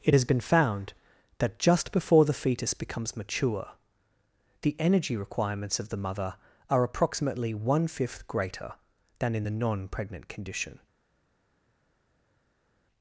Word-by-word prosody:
It 155 - +6
has 135 -3 +7
been 125 -1 +2
found 115 -11 +3 0.5
that - - -1
just 175 0 +4
before 165 -4 +7
the 150 - +1
fetus 125 -3 0
becomes 115 0 -6
mature 105 0 -2 0.9
the 150 0 +1
energy 165 -7 +3
requirements 105 0 -2
of 105 - -7
the 115 - -5
mother 95 -1 -4 0.3
are 130 -2 +4
approximately 125 -3 -1
one 135 +10 +2
fifth 130 -6 -5
greater - - -4 0.5
than 120 -2 -1
in 105 -1 -2
the 105 - -3
non 110 -4 -2
pregnant 100 -1 -8
condition. 95 -2 -6
120 Hz, 130 wpm, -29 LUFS, 105-145 Hz, 0.9 s, has